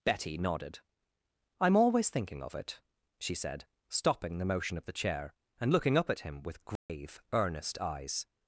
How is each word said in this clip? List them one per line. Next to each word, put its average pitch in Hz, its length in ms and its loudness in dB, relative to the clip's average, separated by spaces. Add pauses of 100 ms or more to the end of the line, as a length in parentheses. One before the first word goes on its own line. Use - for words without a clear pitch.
Betty 90 340 0
nodded. 82 420 -2 (800)
'I'm 190 160 6
always 233 320 6
thinking 87 340 -2
of 64 120 -8
it,' - 240 -8 (400)
she - 160 -4
said, 73 300 -6 (240)
stopping 87 500 0
the 92 60 0
motion 92 320 0
of 82 80 -8
the - 80 -8
chair, 73 400 -2 (260)
and 123 140 2
looking 147 240 4
up 175 120 2
at - 120 -2
him 71 200 -8
with 82 220 -8
grave, 76 560 -10 (140)
earnest 90 460 -2
eyes. 73 460 -6 (220)